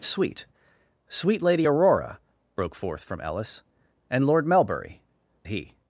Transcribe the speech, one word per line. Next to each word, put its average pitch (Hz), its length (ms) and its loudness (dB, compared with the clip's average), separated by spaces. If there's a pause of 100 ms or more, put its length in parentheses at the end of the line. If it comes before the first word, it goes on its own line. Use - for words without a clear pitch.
'Sweet! - 440 -4 (640)
sweet 196 340 0
Lady 165 260 2
Aurora!' 143 520 4 (380)
broke 90 180 -4
forth 82 300 -8
from 90 160 -10
Ellis; 85 420 -8 (480)
'And 135 160 0
Lord 151 200 2
Melbury? 107 560 0 (440)
he?' 98 280 -8 (140)